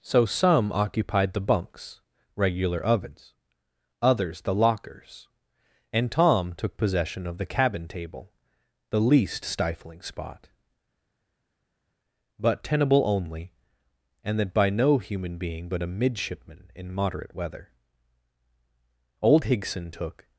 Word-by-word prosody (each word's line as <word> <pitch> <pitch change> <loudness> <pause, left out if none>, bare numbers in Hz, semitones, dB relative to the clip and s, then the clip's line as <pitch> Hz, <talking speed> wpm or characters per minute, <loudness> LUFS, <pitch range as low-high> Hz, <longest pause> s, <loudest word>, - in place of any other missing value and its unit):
So 120 -2 +4
some 125 - +4
occupied 100 -2 0
the 105 - -2
bunks 100 -2 -2 0.3
regular 90 -3 0
ovens 115 -3 -2 0.7
others 100 -10 +2
the 95 - -2
lockers, 115 0 -1 0.7
and 115 +1 +1
Tom 125 - +4
took 85 - -6
possession 90 -3 -2
of 85 0 -7
the - - -4
cabin 115 -11 0
table, 85 -3 -11 0.6
the 110 - +1
least 120 -2 +3
stifling 85 0 -4
spot, - - -11 1.9
but - - 0
tenable 140 -2 +4
only 90 -4 -3 0.7
and 105 +1 -2
that 100 -4 -1
by 100 -2 +4
no 130 +8 +4
human 95 -4 -7
being 85 -1 -7
but 90 -1 -3
a - - -4
midshipman 95 -4 -4
in 90 0 -11
moderate 100 0 -4
weather. - - -8 1.5
Old 155 +1 +7
Higson 95 -8 -2
took 85 - -9
100 Hz, 120 wpm, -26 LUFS, 90-115 Hz, 1.9 s, Old